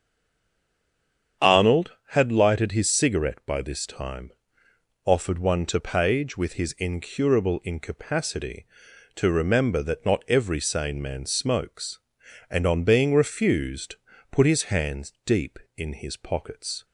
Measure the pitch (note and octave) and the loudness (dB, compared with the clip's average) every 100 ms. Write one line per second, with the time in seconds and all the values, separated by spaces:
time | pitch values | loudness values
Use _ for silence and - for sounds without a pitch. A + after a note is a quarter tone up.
0 | _ _ _ _ _ _ _ _ _ _ | _ _ _ _ _ _ _ _ _ _
1 | _ _ _ _ F#2+ F#2+ G#2+ D3 F3+ - | _ _ _ _ 6 8 8 4 0 -12
2 | _ D3 B2 A2 G#2 G#2+ A2 G#2+ G2 - | _ 0 2 6 4 4 0 0 0 2
3 | D3 F#2 D2 - - C#2+ C2+ C2+ - - | 2 2 -2 -4 -6 -6 -4 -8 -10 -10
4 | C2+ C2 B1+ _ _ _ _ _ _ _ | -10 -10 -14 _ _ _ _ _ _ _
5 | - F2+ - F2 F#2 F2 E2+ F2 - F#2 | 2 2 2 -2 0 0 -2 -4 -2 0
6 | F2 C3 C#3+ - E2+ - E2+ - F2+ F2 | 0 0 -4 -6 -6 -4 -6 -4 -6 -6
7 | - - C#3 B2 F#2+ F2 - E2 - - | -8 -2 2 2 2 -4 -6 -8 -10 -14
8 | - D3+ - - C2+ - - _ - - | -6 -6 -4 -8 -8 -12 -18 _ -20 -20
9 | _ - G2 E2 E2 A#2 C3 E2 D2 D#2+ | _ -2 2 2 2 2 2 -2 -2 -4
10 | G2+ F#2+ - C3 G#2 D#2 - E2 D2 C#2+ | 0 -2 2 0 0 -4 -2 -4 -4 -6
11 | C2+ C2+ C2+ - B2+ A#2 - - - - | -6 -8 -6 -4 -2 -2 -4 -12 -14 -16
12 | _ _ - - _ F2+ F2 E2+ F2 A#2 | _ _ -20 -20 _ -2 0 0 4 4
13 | C#3+ C#3+ D3 - G#3+ F2+ C2+ C2+ - - | 4 2 2 0 0 0 -2 -10 -14 -18
14 | _ - _ - C#3 D#3+ - F#2 D2 C#2 | _ -20 _ 2 2 2 0 -2 -2 -6
15 | C#2 _ - A2 C2 - _ - D#2 C#2+ | -12 _ 0 0 0 -12 _ -10 -8 -8
16 | D2 - - E2+ - - - - _ | -12 -12 -6 -6 -6 -14 -12 -12 _